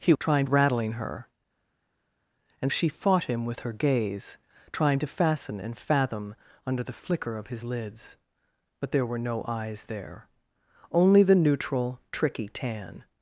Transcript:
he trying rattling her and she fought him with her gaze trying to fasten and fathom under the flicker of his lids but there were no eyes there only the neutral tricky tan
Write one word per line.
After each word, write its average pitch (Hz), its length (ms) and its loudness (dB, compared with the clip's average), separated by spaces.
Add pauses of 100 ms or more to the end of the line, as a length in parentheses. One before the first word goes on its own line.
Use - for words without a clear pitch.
he 175 180 6
trying 143 280 2
rattling 131 460 4
her 113 340 -8 (1300)
and 139 100 0
she 156 220 0
fought 185 360 2
him 117 220 -2
with 117 140 -6
her 120 120 -6
gaze 107 640 -2 (360)
trying 143 260 2
to 143 80 -2
fasten 151 540 -2
and 113 180 -8
fathom 113 560 -2 (320)
under 127 160 -2
the 123 160 -10
flicker 123 380 -4
of 107 100 -10
his 117 160 -8
lids 113 540 -8 (640)
but 135 100 -6
there 135 160 0
were 117 140 -4
no 120 260 -4
eyes 110 380 -6
there 92 420 -10 (640)
only 190 320 6
the 190 140 6
neutral 139 640 0 (100)
tricky 120 380 -2
tan 104 560 -8 (180)